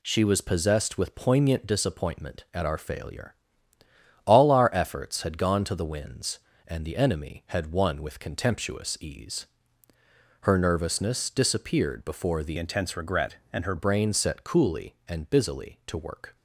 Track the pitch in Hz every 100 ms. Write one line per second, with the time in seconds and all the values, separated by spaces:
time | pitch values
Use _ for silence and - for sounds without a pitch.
0 | - - 104 98 - 90 95 107 - -
1 | 92 - - 131 139 131 - 104 98 -
2 | 90 - 76 - - 87 78 78 - 73
3 | - - - _ _ _ _ _ _ _
4 | _ _ - 113 147 135 123 92 82 73
5 | - - 82 80 92 98 98 87 80 76
6 | 67 58 - - _ _ - 82 80 101
7 | 139 80 71 - _ 92 78 87 95 71
8 | 73 - - 73 123 107 - - - -
9 | 80 60 - - - _ _ _ _ _
10 | _ _ _ _ - 95 87 85 82 -
11 | 98 123 - - 127 - - 160 78 58
12 | - - 90 82 76 78 85 104 92 -
13 | 80 90 67 - _ - 87 85 98 101
14 | 107 104 - - - 175 113 78 50 _
15 | - 82 78 143 113 67 - - - 80
16 | - - - _